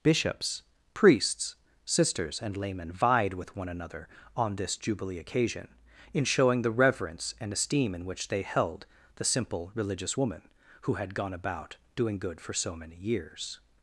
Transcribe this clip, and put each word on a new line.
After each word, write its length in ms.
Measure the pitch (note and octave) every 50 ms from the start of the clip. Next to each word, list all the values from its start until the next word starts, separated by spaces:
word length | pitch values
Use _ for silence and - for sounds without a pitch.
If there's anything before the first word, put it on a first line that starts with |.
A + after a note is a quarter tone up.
| _
Bishops, 600 | D3+ D#3+ - - F#2 - - - - - - _ _ _ _ _ _ _
priests, 600 | - - G3 C3+ F#2+ - - - - - - - _ _ _ _ _ _
Sisters 560 | - - - E3 D#3+ - - E2+ D2+ - -
and 140 | A#2 G#2+ F#2+
laymen 360 | G2+ G2+ G2 F#2+ F#2 E2+ E2
vied 420 | F2 F#2 A#2+ A#2+ B2+ A#2+ G#2 G2 F#2
with 220 | F2+ E2+ - -
one 120 | G2 F#2
another 400 | F2 F2 F2 E2+ E2 - D#2+ - - - - - - -
on 200 | - A#2 G#2 G2
this 220 | G2 G2 - -
jubilee 420 | - - A#2 G#2+ F#2 F#2+ F#2+ F#2 E2+
occasion 480 | D#2+ - - B2+ A#2+ G2+ - F#2 F#2 - - - - - - - - - -
in 100 | D#3+ C3
showing 380 | - - - C3+ B2+ B2 B2
the 100 | A2+ A#2+
reverence 640 | A2 A#2+ C3 C3+ - - G2+ D#2+ E2 F2 - - - -
and 120 | A2 G2+
esteem 420 | G2+ - - - D3 C#3+ C3 G#2 F2+
in 120 | F2 F2
which 240 | F#2 F2 - - -
they 140 | A2 G2 F#2
held 420 | - - C#3+ A2 E2+ E2 - - - - - - - _
the 80 | - -
simple 480 | - - C3+ A2 - G#2 F2 E2+ F#2 G#2+
religious 420 | A2+ G#2 G2 G2 F2+ F#2 F2+ -
woman 280 | C3 C#3 A#2 E2 - _ - _ _ _ - - -
who 140 | - - A2
had 200 | F#2+ G#2 F#2 G2
gone 180 | - G2+ F#2+ F#2
about 440 | F2 - G2 F2+ D#2 D2+ - - _ _ _ _
doing 240 | - A#2+ A2 G#2 F#2+
good 220 | G2 F#2 E2 -
for 120 | - - -
so 220 | - - G2+ E2
many 200 | E2 D#2+ D#2+ E2
years. 640 | F2 F#2+ G#2+ A#2 F#2+ D#2 D#2 - - - - - - _ _ _ _